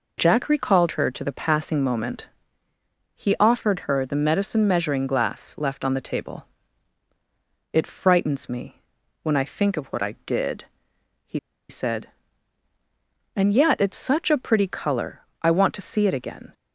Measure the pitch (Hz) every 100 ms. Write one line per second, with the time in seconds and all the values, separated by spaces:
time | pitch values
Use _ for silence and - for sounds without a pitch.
0 | _ - 165 220 - 294 - 190 175 -
1 | 135 - 139 - - 156 - 151 135 117
2 | 117 - - _ _ _ _ _ _ _
3 | _ _ 208 - 214 240 214 180 - 139
4 | 131 147 151 165 202 220 208 175 160 135
5 | 131 135 107 - - - 143 131 135 135
6 | - 110 - - - _ _ _ _ _
7 | _ _ _ _ _ _ _ 160 - -
8 | 185 180 156 139 - 123 135 _ _ _
9 | _ _ 156 147 135 - 151 170 139 117
10 | 104 110 - 120 71 78 - _ _ _
11 | _ _ _ 147 _ _ - - 123 113
12 | - _ _ _ _ _ _ _ _ _
13 | _ _ _ 208 196 208 320 - 196 -
14 | - 294 - 285 - 220 190 - 156 127
15 | 82 - _ _ 165 170 196 - - -
16 | 208 143 - - - _ _